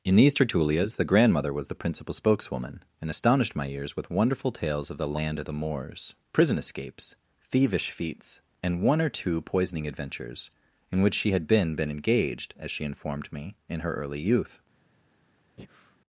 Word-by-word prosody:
In 95 - +4
these 135 +7 +9
tertulias 90 - +3
the - - +1
grandmother 90 - +5
was 70 -1 -5
the - - -7
principal - - -4
spokeswoman, 70 - 0 0.2
and 80 -1 -5
astonished 120 - +3
my 70 -1 -3
ears 70 +1 -7
with - - -6
wonderful 130 +2 +1
tales 75 -3 -3
of - - -9
the - - -3
land 75 +1 -2
of 75 - -6
the 75 - -8
Moors, 75 -3 -6 0.2
prison - - +4
escapes, 70 - -6 0.3
thievish 130 - +2
feats, 80 -2 -7 0.2
and 90 0 -1
one 155 +9 +4
or 160 - +2
two 85 - -2
poisoning 85 -3 -2
adventures, 70 -3 -8 0.4
in 95 - 0
which 100 0 +5
she 105 - +2
had 85 -5 0
been 95 -8 +4
been 75 0 -2
engaged, 75 -4 0
as - - -8
she 75 - -3
informed 75 +1 -7
me, 75 +8 -10
in 85 - -6
her 85 -1 -3
early 70 0 -6
youth. 115 +8 0
80 Hz, 175 wpm, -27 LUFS, 75-100 Hz, 0.4 s, these